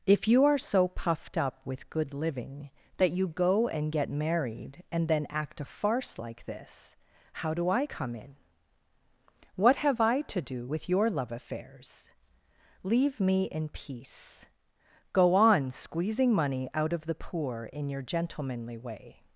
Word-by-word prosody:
"If 200 +2 +6
you 245 +4 +7
are 290 0 +6
so 195 -8 +3
puffed 170 -3 -3
up 135 -1 -1
with 130 0 -8
good 155 -3 -2
living 140 -1 -5 0.3
that 185 -2 +4
you 190 +1 0
go 185 +7 +2
and 155 -6 -2
get 150 -2 0
married 150 -1 -3
and 165 -1 0
then 155 -2 +1
act 150 0 -5
a - - -5
farce 225 - -2
like 115 0 -10
this, - - -11 0.4
how 155 - -3
do 175 +2 0
I 250 +9 +3
come 130 - -5
in? 135 +5 -14 1.2
What 235 +8 +7
have 285 -5 +2
I 230 +5 +4
to 205 -11 -3
do 125 -5 -7
with 155 +7 -5
your 195 +5 +3
love 130 - -3
affairs? 120 +1 -10 0.7
Leave 250 +7 +2
me 190 0 +3
in 155 -3 -4
peace! 135 -3 -7 0.7
Go 180 -1 +6
on 195 -10 +6
squeezing 215 - 0
money 135 - +1
out 155 +2 0
of 160 -2 -4
the 165 - -1
poor 135 -9 -5
in 145 -1 -4
your 135 -1 -5
gentlemanly 130 -7 -4
way. 115 -2 -12
160 Hz, 160 wpm, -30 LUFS, 135-190 Hz, 1.2 s, you